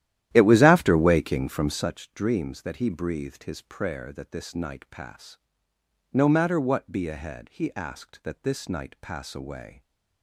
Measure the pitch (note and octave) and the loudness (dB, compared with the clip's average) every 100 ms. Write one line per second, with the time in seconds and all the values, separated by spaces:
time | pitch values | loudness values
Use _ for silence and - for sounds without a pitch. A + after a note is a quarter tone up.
0 | _ _ _ A#2 G2+ A2+ D3+ E3+ - E2 | _ _ _ 4 8 8 8 8 6 6
1 | E2 E2+ - C#2 C2+ - D2+ - F2+ - | 6 4 2 -4 -4 -2 -2 -2 -6 -8
2 | - - G#2 A2 C#2 - - D#2+ A#2+ D#2+ | -20 -4 -2 -2 -4 -8 -12 -6 -6 -4
3 | F2 D#2+ C#2 - - D2+ _ - G2 C#2 | -6 -6 -8 -12 -14 -14 _ -6 -6 -6
4 | B1+ C#2 - E2+ - F2 D#2+ C2+ - - | -12 -14 -12 -12 -10 -8 -8 -10 -18 -16
5 | B1+ - - - _ _ _ _ _ _ | -16 -16 -20 -20 _ _ _ _ _ _
6 | _ B2 D3 D#3+ E3+ F3 B2+ C3 - G2+ | _ 2 4 4 2 0 0 -2 -4 -6
7 | E2+ D2+ D#2+ B1 A#1 - D#3 - D#2 - | -6 -8 -12 -14 -18 -8 -8 -6 -10 -12
8 | - - - - C3+ C3+ - F2 C2+ - | -20 -12 -12 -6 -6 -6 -6 -6 -8 -16
9 | - D#2+ C#2 - C2+ C2+ A1 - _ _ | -12 -10 -10 -12 -10 -12 -14 -20 _ _
10 | _ _ | _ _